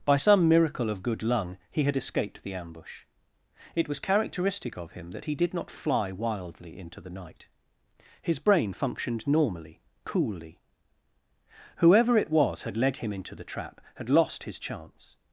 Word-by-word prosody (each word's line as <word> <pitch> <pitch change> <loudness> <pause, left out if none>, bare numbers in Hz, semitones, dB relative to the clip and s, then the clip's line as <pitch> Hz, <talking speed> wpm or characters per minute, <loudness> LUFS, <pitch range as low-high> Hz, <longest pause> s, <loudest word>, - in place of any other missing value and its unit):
By 145 -1 +5
some 180 +4 +6
miracle 160 -8 +4
of 100 -3 -5
good 115 0 -3
lung 110 -6 -1
he 150 - 0
had 140 0 +1
escaped 125 -5 -2
the 95 - -7
ambush. 85 -3 -11 0.7
It 165 -3 0
was 145 -1 -3
characteristic 195 - -1
of 85 -2 -10
him 85 -1 -12
that 150 - -10
he 150 -1 -3
did 175 +4 0
not 170 - -5
fly 105 -10 -1
wildly 90 -6 -6
into 85 -2 -12
the 90 - -13
night. 90 -3 -13 0.7
His 165 - -1
brain 175 - +3
functioned 120 +2 -4
normally, 95 - 0 0.2
coolly. 80 -6 -3 1.2
Whoever 220 +8 +7
it 205 - +1
was 155 -3 +2
had - - -6
led 130 +2 +1
him 110 -3 -4
into 95 -2 -8
the - - -12
trap - - -9 0.2
had - - -9
lost - - +3
his - - -8
chance. 80 0 -11
120 Hz, 170 wpm, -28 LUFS, -, 1.2 s, Whoever